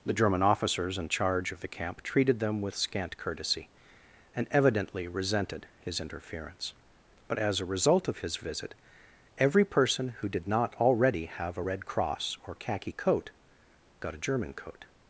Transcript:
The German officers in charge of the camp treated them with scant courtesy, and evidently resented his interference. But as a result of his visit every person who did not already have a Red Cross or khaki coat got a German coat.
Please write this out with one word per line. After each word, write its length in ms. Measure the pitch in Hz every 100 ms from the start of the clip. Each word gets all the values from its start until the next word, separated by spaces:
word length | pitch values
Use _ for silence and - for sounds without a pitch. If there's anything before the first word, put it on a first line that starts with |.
The 80 | -
German 280 | 104 110 92
officers 560 | 98 104 104 - 90 95
in 120 | 80
charge 420 | - 95 92 92
of 80 | 92
the 80 | -
camp 340 | - 85 -
treated 380 | - 139 131 117
them 220 | 107 107
with 140 | 101
scant 420 | - - 104 87 -
courtesy, 520 | 92 78 78 80 - _ - - - - -
and 120 | - 113
evidently 580 | 143 135 104 95 95 87
resented 600 | 90 95 104 95 78 - _
his 200 | - 87
interference. 760 | 78 71 - 82 78 - - - _ _ _ - -
But 100 | -
as 220 | 107 95
a 60 |
result 420 | 92 95 143 180 -
of 120 | -
his 180 | 87 -
visit 380 | 82 - - - - - - - _ -
every 280 | 139 190
person 500 | 196 - 127 - 127 113
who 100 | 104
did 180 | 98 90
not 280 | 110 117
already 500 | - 117 117 131 92
have 320 | 82 - 87 87
a 60 |
Red 280 | 90 95 -
Cross 520 | - 82 73 - - -
or 80 |
khaki 380 | 87 - 101 -
coat 380 | - - 123 - _ _ _ _ _ _ _
got 140 | 85
a 40 | 78
German 360 | 104 135 78
coat. 300 | - - - - _